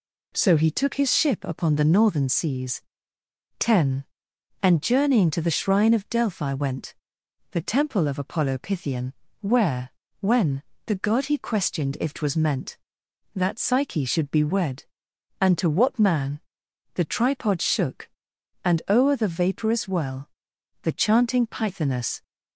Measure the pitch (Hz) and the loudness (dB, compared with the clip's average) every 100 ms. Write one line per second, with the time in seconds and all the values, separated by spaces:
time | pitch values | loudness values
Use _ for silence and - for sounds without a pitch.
0 | _ _ _ - 202 160 160 - 277 - | _ _ _ -2 2 4 2 0 -2 0
1 | 277 - 302 202 - - 165 151 151 185 | -2 0 0 -2 -6 -2 0 2 4 4
2 | 220 160 135 - 151 131 127 - _ _ | 4 2 -2 -2 -2 -4 -6 -8 _ _
3 | _ _ _ _ _ _ - 208 139 135 | _ _ _ _ _ _ 2 2 2 -2
4 | - _ _ _ _ _ 190 165 - 254 | -6 _ _ _ _ _ 2 2 2 0
5 | 285 247 175 165 165 - - 196 220 226 | 4 4 2 0 -2 -2 0 2 4 2
6 | - 233 233 - 139 135 139 131 - _ | 0 -2 -2 -2 -4 -2 -2 -4 -8 _
7 | _ _ _ _ _ - - 247 294 208 | _ _ _ _ _ -4 -2 0 0 0
8 | 151 139 135 170 139 131 - 196 143 127 | 0 -2 -4 -2 0 -2 -4 -4 -2 -4
9 | 127 - - _ 202 240 180 127 127 _ | -4 -8 -20 _ 0 2 2 0 -6 _
10 | _ _ 196 247 160 139 _ - - 190 | _ _ 0 2 2 -2 _ -18 -6 -4
11 | 208 240 277 294 - 214 - - 139 135 | 0 0 0 -4 -2 -2 -2 -2 -4 -2
12 | 160 - 151 160 156 131 - - _ _ | -6 -2 -2 0 0 0 -6 -16 _ _
13 | _ _ _ 185 185 - - 254 285 160 | _ _ _ -4 -4 -2 -2 0 0 -4
14 | 131 - 143 151 151 196 156 131 - _ | -2 -2 0 0 0 0 -2 -4 -14 _
15 | _ _ _ _ 190 175 170 151 254 - | _ _ _ _ 0 2 2 2 0 2
16 | 208 156 135 147 _ _ _ _ _ - | 2 2 -2 -6 _ _ _ _ _ -4
17 | 165 - 247 285 220 185 - - 147 - | -4 0 0 0 -2 -2 -2 -2 -2 -4
18 | - _ _ _ _ _ 180 165 - 220 | -20 _ _ _ _ _ 0 0 2 2
19 | 277 277 208 165 180 190 220 226 - 185 | 2 0 -2 0 -2 0 -2 -2 -2 -2
20 | 135 131 139 _ _ _ _ _ 165 - | -2 -6 -12 _ _ _ _ _ -6 -2
21 | - 220 240 254 233 - 214 - 143 127 | 2 2 2 0 -2 -2 -6 -2 -2 -2
22 | 117 - _ _ _ | -4 -8 _ _ _